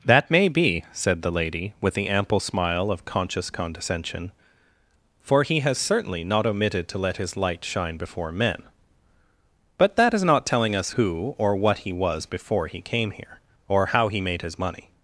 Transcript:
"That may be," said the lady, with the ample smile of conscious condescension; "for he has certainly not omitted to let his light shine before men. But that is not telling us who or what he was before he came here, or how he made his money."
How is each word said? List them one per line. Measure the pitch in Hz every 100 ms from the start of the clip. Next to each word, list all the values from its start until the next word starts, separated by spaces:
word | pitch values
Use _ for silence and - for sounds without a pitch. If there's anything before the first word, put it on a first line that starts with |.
"That | - 127 -
may | 165 196
be," | 151 156 82 -
said | - 101 85
the | 87
lady, | 85 82 82 98 -
with | 98
the | 101 98
ample | 101 98 101
smile | - 98 87 87 101
of | 90
conscious | - 98 90 95 -
condescension; | - 85 82 - 82 82 87 87 _ _ _ _ _ _ _ _ _
"for | - 139
he | 139 160
has | 139 127
certainly | - 220 - 85
not | 85 107 113
omitted | 101 104 95 87
to | 98
let | 95 90
his | 90 98
light | 95 85 -
shine | 101 85 82
before | 87 - 82
men. | 87 117 - - _ _ _ _ _ _ _ _ _ _ -
But | 202 -
that | 233
is | 214
not | 185 147 -
telling | 123 110
us | 101 -
who | - 104 82 113 -
or | 104
what | 98 104 101
he | 101
was | 90 92 80
before | - - - 104 78
he | -
came | - 117 107
here, | - - - _ _ _
or | 98 95
how | 120 110
he | 107
made | 92 87
his | 85 82
money." | 92 87 - _